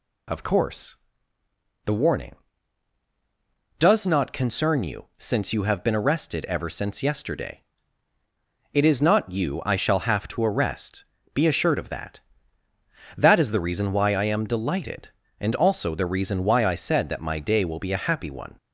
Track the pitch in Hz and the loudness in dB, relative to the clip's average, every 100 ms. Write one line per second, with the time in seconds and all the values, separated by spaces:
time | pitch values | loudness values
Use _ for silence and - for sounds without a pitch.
0 | _ _ - 85 - 190 69 - - - | _ _ -8 -8 0 0 0 -4 -8 -10
1 | _ _ _ _ _ _ _ _ - 107 | _ _ _ _ _ _ _ _ -2 0
2 | 151 110 62 - _ _ _ _ _ _ | 2 0 -6 -16 _ _ _ _ _ _
3 | _ _ _ _ _ _ _ _ 170 214 | _ _ _ _ _ _ _ _ 4 4
4 | 190 151 123 - 123 - 156 151 85 52 | 4 2 0 -2 0 2 2 0 -2 -6
5 | - _ - 117 101 110 101 98 117 110 | -14 _ 0 0 0 0 0 0 0 0
6 | 117 160 - 82 - 87 85 - 104 - | 0 -2 -4 -6 -4 -4 -2 -2 -2 -2
7 | 135 147 - 76 - - _ _ _ _ | -4 -4 -6 -8 -10 -12 _ _ _ _
8 | _ _ _ _ _ _ _ 143 151 131 | _ _ _ _ _ _ _ 2 4 4
9 | 151 208 - 92 80 73 - 95 - 95 | 4 4 0 -2 -2 -2 -2 0 2 2
10 | 117 104 - - 113 107 107 - - - | 2 -2 -2 -2 0 0 -2 -2 -8 -8
11 | _ _ _ 139 160 147 175 147 - - | _ _ _ 0 2 2 0 0 -4 -10
12 | - - _ _ _ _ _ _ _ _ | -10 -18 _ _ _ _ _ _ _ _
13 | - - 156 196 123 107 85 90 101 98 | -18 4 6 6 2 0 0 0 0 2
14 | 101 98 107 107 107 117 117 185 127 - | 0 0 0 -2 -2 -2 -2 -4 -6 -12
15 | - _ _ _ 104 113 175 190 85 80 | -14 _ _ _ -4 2 2 2 -2 -2
16 | 90 95 98 95 92 123 104 87 - 151 | -2 0 0 0 2 2 2 0 0 0
17 | 76 78 78 78 73 110 87 80 92 95 | -2 -6 -4 -4 0 0 0 -4 -4 -4
18 | - 165 76 65 50 - _ | -2 -4 -6 -10 -14 -16 _